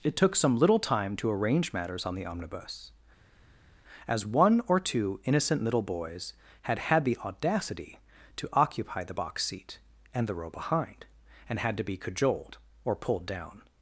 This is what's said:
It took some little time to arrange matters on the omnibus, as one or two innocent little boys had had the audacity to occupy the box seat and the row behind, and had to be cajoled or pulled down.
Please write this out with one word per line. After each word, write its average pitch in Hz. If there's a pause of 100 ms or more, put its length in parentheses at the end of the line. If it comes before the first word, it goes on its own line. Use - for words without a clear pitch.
It 151
took 190
some 131
little 190
time 104
to 117
arrange 107
matters 90
on 92
the 95
omnibus, 85 (1160)
as 110
one 185
or 185
two 104
innocent 143
little 113
boys 85 (280)
had 113
had 160
the 123
audacity 107 (360)
to -
occupy 110
the 90
box 87
seat - (340)
and 117
the 98
row 82
behind, - (420)
and 117
had 113
to 104
be 95
cajoled - (280)
or 110
pulled 90
down. 92 (200)